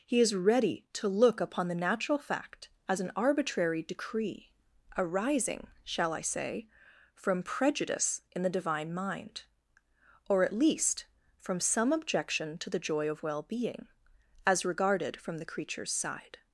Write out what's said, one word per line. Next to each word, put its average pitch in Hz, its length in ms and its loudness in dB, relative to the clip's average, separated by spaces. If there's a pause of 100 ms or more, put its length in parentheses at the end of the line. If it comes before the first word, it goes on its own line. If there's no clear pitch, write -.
He 240 140 4
is 220 160 6
ready 196 580 4
to - 140 -4
look 220 320 4
upon 180 280 -2
the 175 80 -2
natural 214 420 0
fact - 520 -6 (180)
as 190 140 0
an 185 140 -4
arbitrary 208 680 2
decree, - 680 -6 (460)
arising, 196 720 0 (160)
shall 170 280 0
I 156 100 -4
say? 143 460 -6 (520)
from 180 220 0
prejudice - 800 -2 (100)
in 226 100 -4
the 185 60 2
divine 165 460 -2
mind, 185 500 -8 (840)
or 190 120 4
at 185 120 2
least 254 500 2 (320)
from 180 240 -4
some 233 320 2
objection 170 640 -2
to - 140 -10
the 185 80 0
joy 151 320 -2
of 151 120 -6
well 151 200 -4
being, 226 460 -6 (580)
as 190 180 4
regarded 180 540 0
from - 180 -8
the 156 80 -6
creatures' - 480 -8
side. - 460 -6 (160)